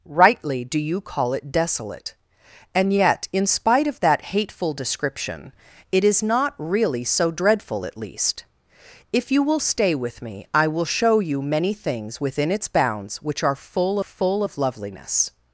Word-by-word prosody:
Rightly 155 - +5
do 140 +5 -2
you 160 +6 -3
call 125 -8 -3
it 140 +1 -6
desolate 165 -11 -2 0.6
and 190 +2 +3
yet 195 -2 +3
in 190 +1 +1
spite 245 +8 +3
of 290 - -4
that - - +4
hateful 185 -4 -3
description 135 -3 -4 0.4
it 190 +1 +3
is 210 0 +4
not 245 +6 +1
really 155 - -1
so 165 +7 +2
dreadful 200 +6 0
at - - -10
least - - -2 0.7
if 240 +1 0
you 280 +1 +4
will 310 +2 +1
stay 210 - +2
with 120 -5 -6
me, 105 -4 -12
I 155 +1 +5
will 165 +2 -2
show 225 +5 +3
you 145 -9 -2
many 155 +8 0
things 115 - -6
within 145 +2 -1
its 205 +2 -2
bounds 105 -4 -1
which 150 +1 -4
are 140 -2 +2
full 190 +6 -2
full 195 +1 -2
of 200 - -5
loveliness. 105 -8 -1
170 Hz, 165 wpm, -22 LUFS, 140-205 Hz, 0.7 s, Rightly